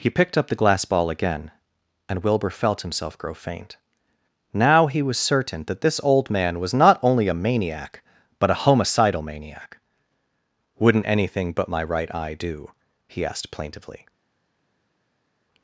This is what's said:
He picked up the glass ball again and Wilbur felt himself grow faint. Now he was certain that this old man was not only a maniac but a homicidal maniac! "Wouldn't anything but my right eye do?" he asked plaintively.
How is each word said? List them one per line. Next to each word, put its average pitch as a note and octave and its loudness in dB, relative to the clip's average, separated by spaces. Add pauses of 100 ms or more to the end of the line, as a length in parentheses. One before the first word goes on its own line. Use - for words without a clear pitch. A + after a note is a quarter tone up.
He A#2+ 2
picked - 0
up D3 2
the - -2
glass G2+ 2
ball E2+ 0
again D#2+ -4 (580)
and F#2 -4
Wilbur G#2 0
felt G#2 -2
himself E2 -8
grow D#2+ -8
faint. F2 -14 (720)
Now D3 4
he C#3+ -2
was B2+ -2
certain C3 -2
that F#2+ -6
this D#3 0
old C3+ 2
man F2 2
was F2+ -2
not D#3+ 6
only B2 2
a F2 0
maniac F2 -4 (380)
but - 2
a - -2
homicidal G#2+ 4
maniac! D2+ -14 (1000)
"Wouldn't A2 4
anything G2+ 0
but F2 -2
my E2 -2
right E2 -4
eye D#2 -6
do?" D#2 -8 (360)
he - -8
asked - -8
plaintively. - -14 (1600)